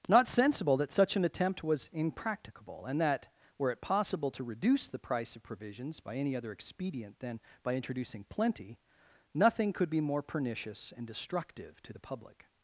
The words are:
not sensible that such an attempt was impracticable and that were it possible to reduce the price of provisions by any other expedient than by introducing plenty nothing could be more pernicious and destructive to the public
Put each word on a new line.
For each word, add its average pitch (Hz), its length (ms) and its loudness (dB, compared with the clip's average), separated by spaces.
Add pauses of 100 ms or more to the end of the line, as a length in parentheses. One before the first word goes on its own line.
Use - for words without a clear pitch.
not 233 200 8
sensible 240 500 4
that 143 140 0
such - 240 6
an 185 100 4
attempt 185 380 0
was 156 300 0
impracticable 156 920 -6
and 139 160 -2
that 147 320 0 (240)
were 135 140 2
it 117 100 -8
possible 185 500 0
to 131 120 -8
reduce 127 440 2
the - 120 -8
price 117 360 -4
of 113 80 -18
provisions 110 560 -10
by 107 160 -8
any 139 200 -2
other 117 160 -6
expedient 120 680 -8
than 120 200 -6 (220)
by 123 140 0
introducing 127 500 -4
plenty 208 540 -2 (540)
nothing 208 380 4
could 175 180 0
be 156 120 2
more 143 220 0
pernicious 117 720 -4
and 120 100 -8
destructive 113 760 -8
to - 100 -14
the - 80 -12
public 117 460 -12 (180)